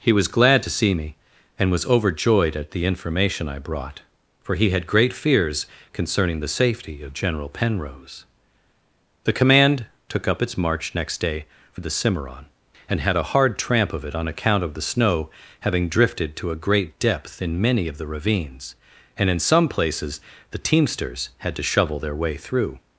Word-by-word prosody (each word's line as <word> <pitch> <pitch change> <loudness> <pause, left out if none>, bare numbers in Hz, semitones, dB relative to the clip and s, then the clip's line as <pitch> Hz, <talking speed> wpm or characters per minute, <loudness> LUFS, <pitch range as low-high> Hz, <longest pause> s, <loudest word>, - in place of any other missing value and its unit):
He 115 - +4
was 100 -5 +3
glad 125 +3 +6
to - - -6
see 105 -5 +2
me, 75 -2 -6 0.4
and 95 -1 +2
was 85 - 0
overjoyed 100 -6 +3
at 75 0 -7
the 90 -2 -4
information 90 -2 -1
I 70 0 -8
brought, 70 -1 -8 0.4
for - - -3
he 105 0 +2
had 90 -2 -1
great 110 +4 +4
fears 80 - +1 0.2
concerning 85 -5 -1
the 75 - -5
safety 110 - -1
of 70 -1 -12
General 75 -3 -3
Penrose. 75 - -5 1.0
The - - +2
command 135 -2 +6 0.2
took - - -4
up - - 0
its - - -2
march 80 -2 -2
next - - -3
day 80 -2 -3 0.3
for - - -12
the - - -7
Cimarron, 70 +1 -2 0.4
and - - -1
had - - +2
a - - -1
hard 135 -5 +3
tramp 115 -4 +1
of 80 -2 -6
it 75 +2 -6
on 80 0 -3
account 100 +4 +1
of 75 - -7
the 80 - -9
snow 85 -5 +1 0.3
having 90 -1 0
drifted 85 -5 +1
to 85 - -4
a 80 - -5
great 95 -1 0
depth - - -2
in 85 0 -3
many 115 -6 +2
of 75 -2 -7
the 80 - -8
ravines, 75 -5 -4 0.4
and 95 -2 +2
in 90 - 0
some 160 - +4
places 75 - -3 0.3
the - - -7
teamsters 125 - 0
had - - -5
to - - -6
shovel 75 -2 +1
their 75 -1 -5
way 80 -2 -2
through. - - -3
85 Hz, 185 wpm, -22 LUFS, 75-110 Hz, 1.0 s, glad